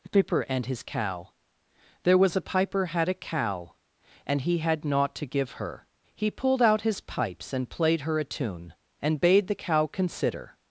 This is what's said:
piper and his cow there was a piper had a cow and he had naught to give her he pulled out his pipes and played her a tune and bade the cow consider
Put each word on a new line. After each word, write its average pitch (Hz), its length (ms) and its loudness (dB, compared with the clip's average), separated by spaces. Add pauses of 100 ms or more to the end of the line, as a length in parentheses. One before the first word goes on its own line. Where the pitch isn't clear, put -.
(100)
piper 180 380 4
and 131 160 0
his 127 160 -4
cow 95 480 -4 (720)
there 185 140 6
was 185 180 4
a 185 60 2
piper 190 460 -2
had 160 200 0
a 185 60 -2
cow 101 640 -4 (500)
and 143 160 0
he 170 160 2
had 160 260 0
naught 139 320 0
to 139 120 -6
give 135 240 -2
her 82 340 -8 (300)
he 214 160 -2
pulled 262 320 0
out 214 180 4
his 220 200 -2
pipes - 520 -4
and 127 160 -2
played 160 320 0
her 156 160 -2
a 151 80 -2
tune 87 480 -6 (260)
and 151 220 0
bade 185 260 4
the 208 60 -2
cow 156 320 0
consider 151 720 -4 (120)